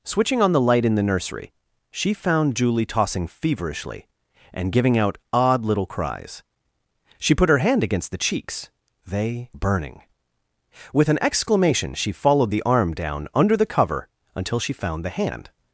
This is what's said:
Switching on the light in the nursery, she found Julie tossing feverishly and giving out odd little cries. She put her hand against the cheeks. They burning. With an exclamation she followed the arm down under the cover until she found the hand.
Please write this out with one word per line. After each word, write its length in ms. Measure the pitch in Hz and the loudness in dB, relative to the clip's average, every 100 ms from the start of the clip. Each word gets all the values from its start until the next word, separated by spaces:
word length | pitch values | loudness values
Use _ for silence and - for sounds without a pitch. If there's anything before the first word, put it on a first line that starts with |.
Switching 380 | - - 226 254 | -4 -2 0 2
on 100 | 196 | 4
the 100 | 160 | 4
light 220 | 120 120 | 4 4
in 120 | 117 | 4
the 80 | 107 | 2
nursery, 480 | 101 95 - 53 - _ _ _ _ | 2 0 -2 -10 -14 _ _ _ _
she 220 | - 190 | -6 -4
found 420 | 214 190 160 151 | -2 0 2 0
Julie 320 | 117 123 117 113 | 0 0 0 0
tossing 400 | 113 101 95 85 | 0 0 -2 -6
feverishly 800 | _ 160 127 85 73 - 50 _ _ _ _ - | _ -4 -2 -4 -6 -10 -12 _ _ _ _ -14
and 200 | - 92 | -6 0
giving 260 | 120 123 117 | 2 4 4
out 220 | 104 - _ | 2 -2 _
odd 320 | 120 127 127 | 2 2 2
little 220 | 110 101 | 0 -2
cries. 560 | 92 - 76 50 50 - _ _ _ _ _ _ _ _ | -2 -4 -6 -6 -12 -18 _ _ _ _ _ _ _ _
She 160 | - | 0
put 140 | 151 - | 2 4
her 100 | 143 | 4
hand 240 | 175 262 | 4 2
against 260 | 113 98 - | 0 -2 -4
the 80 | 92 | -6
cheeks. 520 | - - - - - _ _ _ | -4 -4 -8 -14 -16 _ _ _
They 440 | - 98 113 120 120 | -8 -4 -4 -6 -12
burning. 500 | 71 98 98 71 - _ _ _ _ _ _ _ - - | -4 0 0 -2 -12 _ _ _ _ _ _ _ -20 -2
With 160 | 135 156 | 2 2
an 120 | 151 | 2
exclamation 720 | 277 - - 208 180 123 76 | 0 -2 0 2 4 2 -4
she 180 | 67 110 | -6 -6
followed 400 | - 143 143 113 | 0 2 4 2
the 120 | 104 | 0
arm 320 | - 127 92 | 2 2 2
down 320 | 78 78 73 76 | -2 -4 -6 -4
under 220 | - 202 214 | 2 2 2
the 100 | 220 | 0
cover 420 | - 92 73 - _ _ - | 0 0 -2 -8 _ _ -8
until 240 | 92 120 | -4 -4
she 120 | - | -4
found 320 | 131 90 80 | -4 -4 -4
the 60 | 87 | -6
hand. 400 | 131 214 58 - _ _ | -4 -4 -4 -14 _ _